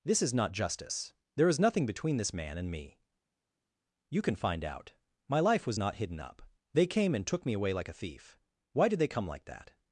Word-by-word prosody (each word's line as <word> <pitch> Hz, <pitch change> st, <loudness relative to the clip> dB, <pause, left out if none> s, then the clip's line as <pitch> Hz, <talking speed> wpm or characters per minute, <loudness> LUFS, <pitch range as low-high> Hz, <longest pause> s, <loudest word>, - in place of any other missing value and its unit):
This 215 Hz, -2 st, +4 dB
is 150 Hz, -9 st, +1 dB
not 115 Hz, -6 st, +2 dB
justice. 105 Hz, +2 st, -3 dB, 0.2 s
There 155 Hz, +4 st, +7 dB
is 175 Hz, -2 st, +4 dB
nothing 220 Hz, 0 st, +4 dB
between 155 Hz, -4 st, -1 dB
this 105 Hz, -5 st, -1 dB
man 80 Hz, -2 st, -7 dB
and 90 Hz, 0 st, -5 dB
me. 75 Hz, -4 st, -10 dB, 1.1 s
You -, -, 0 dB
can -, -, 0 dB
find 80 Hz, -2 st, -2 dB
out. 75 Hz, -4 st, -9 dB, 0.4 s
My 145 Hz, +3 st, +3 dB
life 220 Hz, +3 st, +4 dB
was 115 Hz, -3 st, -1 dB
not 100 Hz, 0 st, -1 dB
hidden 95 Hz, -8 st, -6 dB
up. 65 Hz, -4 st, -14 dB, 0.3 s
They 165 Hz, +4 st, +7 dB
came 190 Hz, -4 st, +2 dB
and 95 Hz, -, -3 dB
took 175 Hz, -3 st, -2 dB
me 120 Hz, -, 0 dB
away 100 Hz, -1 st, 0 dB
like 90 Hz, -2 st, -3 dB
a -, -, -10 dB
thief. -, -, -12 dB, 0.4 s
Why 215 Hz, -, +5 dB
did 210 Hz, -, 0 dB
they 155 Hz, -, +4 dB
come 100 Hz, -, -3 dB
like 75 Hz, -4 st, -10 dB
that? -, -, -15 dB
110 Hz, 225 wpm, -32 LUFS, -, 1.1 s, There